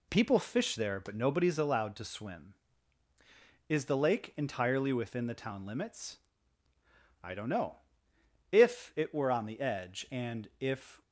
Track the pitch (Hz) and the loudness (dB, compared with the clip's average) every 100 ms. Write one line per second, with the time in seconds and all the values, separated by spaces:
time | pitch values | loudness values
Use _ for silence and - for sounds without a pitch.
0 | _ 190 240 233 - 240 - - 107 98 | _ 2 6 4 4 -2 0 -2 -2 -4
1 | 95 107 127 151 175 156 147 123 107 101 | -6 0 0 4 2 2 0 0 -2 -6
2 | 107 - 107 87 80 - _ _ _ _ | -12 -10 -12 -12 -16 -20 _ _ _ _
3 | _ _ - - - _ _ 151 127 139 | _ _ -20 -20 -20 _ _ -2 2 2
4 | 151 202 - - 143 - 120 135 135 123 | 4 2 -2 -4 -4 0 2 2 2 0
5 | 107 123 120 117 113 101 98 120 214 - | -2 -4 -4 -6 -8 -10 -8 -8 -8 -10
6 | - - _ _ _ _ _ _ _ _ | -14 -16 _ _ _ _ _ _ _ _
7 | _ _ 87 92 113 214 98 - _ _ | _ _ -10 -6 -2 -2 -2 -6 _ _
8 | _ _ _ _ _ 202 240 - - - | _ _ _ _ _ 8 8 6 -8 -4
9 | 156 151 135 120 110 113 135 101 92 95 | -2 0 2 0 -2 -4 -2 -2 -6 -12
10 | - 131 120 117 104 _ 131 135 - - | -8 -6 -4 -6 -10 _ -4 -4 -8 -20
11 | _ | _